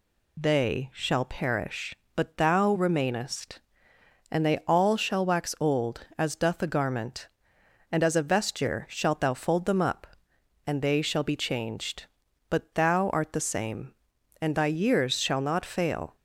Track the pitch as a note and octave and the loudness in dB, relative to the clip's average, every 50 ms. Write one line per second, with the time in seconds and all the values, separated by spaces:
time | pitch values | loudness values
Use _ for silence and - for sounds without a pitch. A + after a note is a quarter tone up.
0 | _ _ _ _ _ _ _ D#3 D3+ D3+ D3+ C#3+ B2+ A2 E2 - C3+ C3 - - | _ _ _ _ _ _ _ -2 0 2 4 4 2 2 0 -2 -4 -8 -10 -8
1 | - - D3+ B2+ B2+ - - - D3+ B2+ A#2 G#2+ E2+ - - - - - - _ | -2 0 0 0 0 -2 -4 -4 -2 0 0 0 -2 -4 -8 -8 -10 -10 -12 _
2 | _ _ _ - D#3+ - _ - D#3+ D#3 F3 F#3+ G3+ G3+ G3+ F#3 F3+ F3 F3 D3 | _ _ _ -4 -4 -4 _ 2 2 4 4 4 4 2 2 2 2 2 2 2
3 | C3+ B2+ A#2+ A2+ B2 C#3 - - - _ - - _ _ _ _ _ _ _ _ | 0 0 -2 -4 -6 -6 -10 -12 -12 _ -18 -20 _ _ _ _ _ _ _ _
4 | _ _ _ _ _ _ - D#3+ D#3 D3+ D#3 - - - E3 F3 F#3+ G#3 A3 A3 | _ _ _ _ _ _ -2 2 2 2 2 2 2 2 4 4 6 4 2 0
5 | - - G#3+ F#3+ F#3+ F3+ F3+ E3+ - - - _ - D#3 C#3 B2+ A#2 A#2 A#2+ - | -2 -2 -2 -2 0 0 0 0 -2 -6 -6 _ 0 2 2 2 0 -2 -6 -10
6 | - - - - D#3+ D#3 - _ E3 E3 F3 - F#3 D#3 - D3+ C#3 C3+ B2+ A#2+ | -18 -16 -4 -4 -4 -4 -2 _ 0 0 0 0 -4 -2 0 0 0 0 -2 -4
7 | A2 B2 - - - - _ _ _ _ _ _ _ _ _ _ _ _ - E3 | -4 -6 -10 -14 -18 -18 _ _ _ _ _ _ _ _ _ _ _ _ 0 2
8 | E3 E3 D#3 E3 D3+ D3+ F#3 G#3 G#3+ - - - C#3+ A#2+ D2 - - - - - | 2 4 2 2 2 2 2 2 2 -2 -4 -2 -2 -2 -2 -4 -6 -8 -6 -2
9 | - D#3+ D3+ - - C3+ B2+ - - - E3 F3+ F3 G#3 G3 F#3+ F3 C3 - - | 0 0 2 2 0 0 0 0 0 0 0 2 2 0 0 2 2 0 -2 -4
10 | - - - _ _ _ _ _ _ _ _ _ _ - D3 C#3 C#3 C#3+ D3 D3 | -10 -20 -20 _ _ _ _ _ _ _ _ _ _ -4 -2 0 2 2 2 2
11 | D#3 - - D#3 D3 - D3 - - - C#3+ A#2+ A2+ A2+ A2 A2 - - - - | 0 0 -2 -2 0 0 -2 -4 -2 -4 -2 -4 -4 -6 -6 -8 -8 -10 -10 -12
12 | - _ _ _ _ _ _ _ _ _ E3+ D#3+ - _ _ - D#3+ E3 F3 F3+ | -16 _ _ _ _ _ _ _ _ _ -2 -2 -2 _ _ 2 2 4 4 2
13 | G3 - - D#3 D#3 - - D#3 - - - - A2 A2 A2 - - C3 _ _ | 2 0 0 -2 -2 -2 -4 -4 -4 -2 -2 -4 -4 -4 -6 -8 -10 -14 _ _
14 | _ _ _ _ _ _ _ _ D#3+ D#3 D3 D#3 D3+ D3+ D#3+ D#3+ G3 B3 B3+ E3+ | _ _ _ _ _ _ _ _ -2 -2 0 0 0 0 0 0 2 2 2 2
15 | C3 B2+ - - - - D3 C3+ C3+ C#3+ D#3+ F#3 - - - - F3 D#3 - - | 2 0 -2 -2 0 0 0 0 0 0 -2 -2 -4 -4 -4 -2 -2 0 -2 -4
16 | - - _ _ | -6 -10 _ _